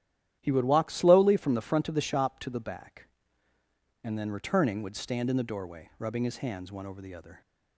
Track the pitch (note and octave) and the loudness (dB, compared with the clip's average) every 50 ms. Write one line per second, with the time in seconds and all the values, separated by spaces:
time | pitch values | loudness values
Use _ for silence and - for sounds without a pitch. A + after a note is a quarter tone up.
0 | _ _ _ _ _ _ _ _ _ D3 C3+ C3 B2 B2+ C#3+ D#3 D#3+ - - - | _ _ _ _ _ _ _ _ _ 0 0 2 2 4 4 2 2 0 -6 4
1 | - F3 F3 F#3+ G3 G3+ G#3 - - C#3+ B2 A2+ - - D#3 D#3 D#3 - D#3+ D3+ | 8 8 10 10 8 6 4 2 2 0 0 0 0 0 0 0 0 0 -2 -2
2 | - - - C#3 C3+ C3 _ _ - C3 B2 A#2+ A2 G#2+ F2+ F2+ - - _ - | -2 0 0 0 0 -2 _ _ -12 -8 -8 -8 -8 -8 -12 -12 -14 -20 _ -20
3 | - _ _ _ _ _ _ _ _ _ _ _ _ _ _ _ _ _ _ _ | -20 _ _ _ _ _ _ _ _ _ _ _ _ _ _ _ _ _ _ _
4 | - A#2 G#2+ G#2+ G#2+ G#2+ G#2 G2 - - - G3 D#3+ A#2+ F#2+ G#2+ G#2+ F#2+ G#2+ - | -8 -6 -6 -4 -4 -6 -6 -8 -6 0 2 2 2 2 0 -4 -8 -8 -10 -12
5 | - - B2+ A#2+ A#2+ B2 C3 C3 A#2+ A2+ A2 G2+ F#2+ F2 E2+ E2 D#2+ - _ _ | -8 -6 -4 -4 -2 -2 -2 -2 -2 -4 -6 -8 -8 -10 -14 -16 -18 -20 _ _
6 | A2+ A2+ G#2+ A#2+ A#2+ B2 A#2+ - - B2+ G2+ F2+ F#2 F#2 G2+ G2 F#2+ G2 F#2+ G2 | -8 -6 -4 -4 -4 -4 -6 -6 -8 -8 -8 -8 -10 -12 -12 -12 -10 -12 -12 -12
7 | F#2+ F#2+ F2+ E2+ D#2+ E2+ E2+ - _ _ _ _ _ _ _ | -14 -14 -14 -14 -16 -18 -20 -20 _ _ _ _ _ _ _